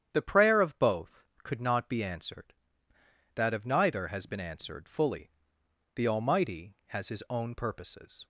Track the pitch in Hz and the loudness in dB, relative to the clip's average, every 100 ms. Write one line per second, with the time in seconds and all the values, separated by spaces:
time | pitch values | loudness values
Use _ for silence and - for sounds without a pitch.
0 | _ 156 - 196 214 214 175 - 120 87 | _ -4 4 6 8 6 4 4 4 4
1 | 82 - _ _ - 117 123 120 - 120 | -6 -18 _ _ -8 -4 0 -2 0 -4
2 | 101 87 - - - _ _ _ _ _ | -4 -6 -8 -12 -20 _ _ _ _ _
3 | _ _ _ - 113 110 113 143 190 104 | _ _ _ -2 0 0 0 2 2 0
4 | 90 101 - 101 87 80 - 76 - - | -6 -6 -6 -6 -8 -8 -10 -10 -10 0
5 | 151 82 - _ _ _ _ _ _ - | 0 0 -10 _ _ _ _ _ _ -2
6 | 117 110 117 180 160 85 92 _ _ 104 | 0 2 2 0 0 -6 -12 _ _ -8
7 | 95 107 - 123 117 120 117 - - - | -6 -8 -4 -4 -4 -4 -6 -4 -8 -10
8 | - - | -12 -14